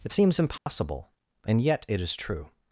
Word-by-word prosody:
It - - +1
seems 190 -5 +6
impossible, 160 -4 -2 0.4
and 110 +2 +3
yet 155 +4 +1
it 100 -3 -1
is 85 -2 +1
true. - - -7
150 Hz, 175 wpm, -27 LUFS, 105-170 Hz, 0.4 s, seems